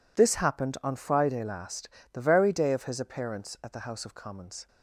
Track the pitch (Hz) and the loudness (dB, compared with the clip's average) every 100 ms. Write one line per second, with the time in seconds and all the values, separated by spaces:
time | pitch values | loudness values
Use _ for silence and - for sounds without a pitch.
0 | _ - 233 - 165 - 135 135 135 131 | _ 4 4 6 0 0 -4 -2 -6 -6
1 | - 143 147 127 107 92 92 - - - | 0 4 4 0 -4 -6 -8 -12 -14 -20
2 | - 123 131 175 202 175 147 131 - 127 | -14 -2 4 6 6 4 2 2 -2 -6
3 | 123 - 120 104 98 - 117 113 123 110 | -6 -6 -6 -6 -10 -14 -12 -10 -10 -10
4 | 107 - 107 98 90 - - _ | -12 -12 -14 -12 -12 -14 -16 _